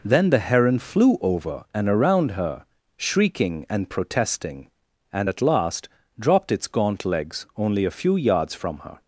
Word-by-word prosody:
Then 185 +4 +4
the 130 - +5
heron 125 +2 +3
flew 230 - +4
over 90 -3 -3
and 105 -1 -2
around 140 - +3
her, 85 -8 -5 0.3
shrieking 95 - 0
and 100 -3 -3
protesting, 70 -6 -3 0.4
and 100 0 -1
at 95 - -3
last 85 0 +1 0.3
dropped - - +3
its - - -1
gaunt 105 -1 -2
legs 80 -4 -4
only 105 -2 0
a 90 - 0
few 185 +2 0
yards 140 -11 +1
from - - -7
her. - - -16
105 Hz, 160 wpm, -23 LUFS, 90-130 Hz, 0.4 s, the